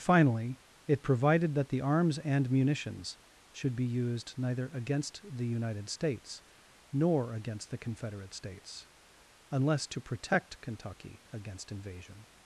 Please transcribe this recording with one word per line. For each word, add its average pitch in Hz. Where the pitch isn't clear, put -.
Finally, 127
it 147
provided 147
that 139
the 131
arms 147
and 139
munitions 127
should 131
be 123
used 120
neither 127
against 139
the 127
United 113
States -
nor 139
against 107
the 120
Confederate 104
States, -
unless 143
to -
protect -
Kentucky 101
against 101
invasion. 98